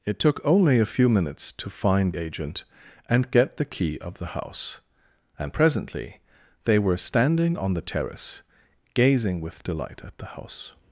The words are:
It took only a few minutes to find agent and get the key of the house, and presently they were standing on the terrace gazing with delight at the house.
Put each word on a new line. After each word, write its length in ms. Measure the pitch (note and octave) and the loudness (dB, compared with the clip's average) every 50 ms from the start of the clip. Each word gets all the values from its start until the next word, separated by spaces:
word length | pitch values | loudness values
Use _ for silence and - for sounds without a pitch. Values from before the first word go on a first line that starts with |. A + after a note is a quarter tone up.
| _ | _
It 140 | G#2 G#2 _ | -4 -4 _
took 240 | - D3+ C#3+ - - | 2 2 2 2 2
only 360 | C#3 E3 G3+ F#3+ D3+ C3 A#2 | 2 4 4 6 6 6 4
a 60 | A2 | 4
few 240 | - - - B2 B2 | 2 2 2 4 6
minutes 420 | A#2 G2+ E2+ D2 C#2+ - - - - | 6 4 2 0 -4 -6 -6 -6 -6
to 160 | - - G2+ | -8 -10 -10
find 440 | - - - G2 F#2+ G2 G2 F#2 E2+ | -8 -2 0 2 4 4 2 0 0
agent 480 | F2 E2+ D#2+ D2 - D#2 D2 - - - _ _ - - - - - _ - | -2 -6 -6 -6 -6 -6 -6 -6 -8 -10 _ _ -20 -20 -20 -20 -20 _ 0
and 220 | A#2 B2 B2 - | 2 2 2 4
get 260 | - A#2+ C3 - - | 4 4 4 2 -2
the 80 | - D3 | -6 -6
key 340 | - - - F#2+ D#2+ D2 - | -6 -2 -2 -2 -2 -2 -4
of 180 | - F2 - - | -8 -12 -10 -10
the 80 | F2 | -10
house, 540 | E2 - - - - - - - - - - _ _ _ _ _ _ _ _ _ _ _ - | -8 -8 -8 -10 -6 -6 -6 -6 -6 -10 -14 _ _ _ _ _ _ _ _ _ _ _ -8
and 140 | D2 C#2+ | -8 -6
presently 680 | - - D3+ D#3+ C#3 A2 A#1 - - C2+ A1+ - - _ _ _ _ _ _ _ _ _ _ | 0 2 2 2 2 0 -6 -6 -8 -8 -8 -10 -14 _ _ _ _ _ _ _ _ _ _
they 140 | A2+ G#2+ G#2+ | 2 2 4
were 180 | G2+ G2 F2+ | 4 2 2
standing 600 | F2+ - - - A#2+ A#2+ D3 E3 E3 E3+ E3+ E3+ | 0 0 0 2 2 2 4 2 2 2 0 0
on 180 | - F#2+ G2 F#2 | -2 -2 -2 -2
the 80 | E2+ | -2
terrace 600 | - - - D#2+ C#2 - - - - - - - _ _ _ _ _ _ _ _ _ _ _ | -4 -4 -4 -4 -4 -4 -4 -6 -6 -6 -6 -12 _ _ _ _ _ _ _ _ _ _ _
gazing 460 | B2 A#2+ C3+ C#3 B2 A2+ G2+ F2+ F2 | 2 4 4 4 2 0 0 -2 -2
with 220 | D#2+ E2 - - | -4 -8 -10 -8
delight 400 | - - E2+ D#2 A#1+ - - - - | -6 -4 -4 -4 -4 -8 -10 -16 -16
at 140 | - - - | -18 -14 -14
the 80 | - | -14
house. 480 | - - - - - - - - - - _ _ _ | -14 -12 -14 -14 -14 -14 -14 -14 -16 -18 _ _ _